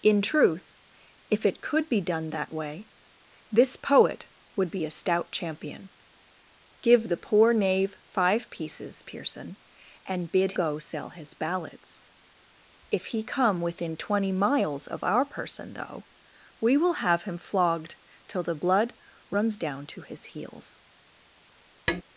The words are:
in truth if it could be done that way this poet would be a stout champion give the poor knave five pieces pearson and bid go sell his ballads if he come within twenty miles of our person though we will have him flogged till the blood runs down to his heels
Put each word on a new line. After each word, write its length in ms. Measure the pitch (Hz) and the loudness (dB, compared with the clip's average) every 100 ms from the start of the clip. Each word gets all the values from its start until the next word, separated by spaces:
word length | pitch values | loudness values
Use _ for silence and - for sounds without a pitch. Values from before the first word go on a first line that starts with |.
in 220 | 214 208 | 4 4
truth 540 | 196 302 220 170 - - - - - - - | 2 4 4 2 -10 -20 -20 -20 -20 -20 -4
if 160 | 214 | 0
it 160 | 254 - | 0 -2
could 260 | - 302 320 | -2 -2 0
be 140 | 214 | -2
done 300 | 175 160 160 | 0 -4 -4
that 200 | 156 147 | -6 -6
way 360 | 156 151 156 220 - - - - - - | -6 -8 -10 -16 -20 -20 -20 -20 -20 2
this 240 | 214 262 | 4 4
poet 540 | - - 277 185 - - - - | 2 4 6 6 2 -14 -20 -8
would 160 | - 180 | -4 -2
be 120 | 185 | -2
a 60 | 151 | 0
stout 420 | - - 175 - | 2 4 0 -2
champion 600 | - 165 151 147 143 196 - - - - - - - - - | -6 -6 -8 -10 -12 -16 -20 -20 -20 -20 -20 -20 -20 -20 -2
give 260 | 233 240 214 | 6 6 6
the 100 | 170 | -4
poor 360 | - 208 226 | 2 4 6
knave 460 | 233 190 190 196 - | 4 2 2 0 -4
five 460 | - - 180 220 - | -6 0 2 2 -2
pieces 540 | - 156 - - - | -8 -4 -4 -4 -10
pearson 540 | - 151 - - 165 196 - - - - - | -10 -6 -4 -4 -6 -14 -20 -20 -20 -18 -6
and 240 | 185 170 | -4 0
bid 220 | 190 190 | 2 2
go 240 | 190 165 151 | 0 -2 0
sell 320 | - 151 - | -2 -4 -8
his 240 | - 151 | -10 -10
ballads 720 | - 160 185 160 - - - - - - - - - - - - | -6 -4 -4 -6 -12 -10 -10 -12 -20 -20 -20 -20 -20 -20 -20 -6
if 160 | 185 - | -4 -2
he 160 | 220 | -6
come 400 | 220 - 240 175 | -4 0 2 2
within 340 | 170 170 165 160 | -4 -4 -6 -6
twenty 360 | - 202 196 | -2 -2 0
miles 540 | 190 202 277 185 143 - | 0 2 2 0 -2 -6
of 160 | 147 | -4
our 220 | - 214 | 0 0
person 480 | 277 - - - - | 0 -4 -6 -6 -8
though 320 | - - - - - - - - - | -10 -10 -12 -16 -20 -20 -20 -20 -2
we 160 | 226 277 | 2 4
will 180 | 349 | 2
have 280 | 302 220 170 | 2 2 0
him 160 | - 170 | 0 -8
flogged 580 | - 196 175 165 160 - - - - | -2 2 2 0 -6 -16 -20 -20 -8
till 140 | 190 | -4
the 120 | 175 | -4
blood 380 | 156 175 190 240 - - - - | -2 2 2 2 -6 -20 -20 -4
runs 260 | 202 226 214 | -2 0 0
down 300 | 156 135 143 | -2 -6 -10
to 160 | - | -12
his 240 | 156 151 - | -10 -10 -8
heels 540 | 151 - - - - - - - - - - - - - - - 90 - | -10 -12 -8 -8 -8 -14 -20 -20 -20 -20 -20 -20 -20 -20 -2 -2 -2 -8